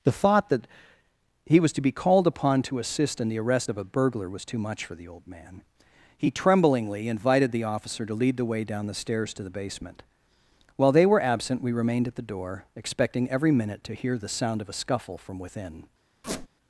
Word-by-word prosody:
The -, -, +4 dB
thought 205 Hz, 0 st, +4 dB
that 130 Hz, -6 st, 0 dB, 0.8 s
he 160 Hz, +2 st, +7 dB
was 155 Hz, -4 st, +2 dB
to 150 Hz, -, -3 dB
be 135 Hz, -1 st, +2 dB
called 185 Hz, +6 st, +4 dB
upon 140 Hz, -5 st, +2 dB
to 130 Hz, 0 st, -5 dB
assist 135 Hz, +3 st, -2 dB
in 115 Hz, -, -1 dB
the 110 Hz, 0 st, -4 dB
arrest 125 Hz, +2 st, 0 dB
of 115 Hz, -, -4 dB
a 100 Hz, -, -7 dB
burglar 115 Hz, -2 st, -1 dB
was 95 Hz, 0 st, -11 dB
too 120 Hz, -, -7 dB
much 105 Hz, 0 st, -5 dB
for 85 Hz, -, -13 dB
the 85 Hz, 0 st, -17 dB
old 85 Hz, 0 st, -19 dB
man. 90 Hz, +2 st, -19 dB, 0.5 s
He -, -, +1 dB
tremblingly 130 Hz, -, +3 dB
invited 130 Hz, +3 st, +3 dB
the 115 Hz, -1 st, -2 dB
officer 110 Hz, +1 st, -5 dB
to 110 Hz, 0 st, -6 dB
lead 125 Hz, +3 st, +1 dB
the 125 Hz, -, -1 dB
way 115 Hz, -1 st, -3 dB
down 105 Hz, 0 st, -6 dB
the 105 Hz, -, -7 dB
stairs 110 Hz, +2 st, -4 dB
to 105 Hz, -, -10 dB
the 95 Hz, -, -11 dB
basement. 95 Hz, -2 st, -11 dB, 0.7 s
While 135 Hz, 0 st, +5 dB
they 165 Hz, +3 st, +8 dB
were 210 Hz, +1 st, +6 dB
absent 125 Hz, +1 st, -1 dB
we 125 Hz, -2 st, -2 dB
remained 120 Hz, +1 st, 0 dB
at 120 Hz, -, -8 dB
the 125 Hz, -, -9 dB
door, 95 Hz, -4 st, -9 dB
expecting 125 Hz, 0 st, -2 dB
every 130 Hz, +5 st, +2 dB
minute 110 Hz, -7 st, 0 dB
to 110 Hz, 0 st, -9 dB
hear 125 Hz, +3 st, -3 dB
the 105 Hz, -3 st, -11 dB
sound 115 Hz, -3 st, -2 dB
of 105 Hz, -, -11 dB
a -, -, -10 dB
scuffle -, -, -4 dB
from 95 Hz, -1 st, -14 dB
within. 90 Hz, -2 st, -13 dB
115 Hz, 215 wpm, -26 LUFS, 105-130 Hz, 0.8 s, they